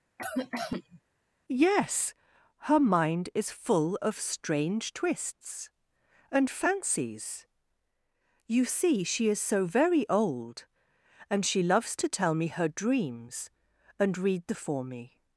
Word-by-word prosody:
"Yes, 320 +9 +3 0.5
her 305 +1 +7
mind 175 - +3
is 215 -1 -2
full 165 +5 +1
of 215 -1 -2
strange 165 +8 -2
twists, 350 -4 -4 0.6
and 275 -2 +3
fancies, 310 - -1 1.0
you 245 +2 +3
see 275 - +2
she 220 +5 +2
is 210 -1 +1
so 195 -4 +1
very 300 - +3
old, 130 - -1 0.6
and 200 -2 +1
she 190 -1 +3
loves 190 +6 +2
to 345 - 0
tell 180 - +1
me 165 +1 0
her 165 +1 -1
dreams, 150 - -3 0.5
and 195 -3 +1
read 185 -2 -1
the 225 - -3
for 140 -5 -4
me." 125 -1 -13
195 Hz, 115 wpm, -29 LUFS, 160-250 Hz, 1.0 s, her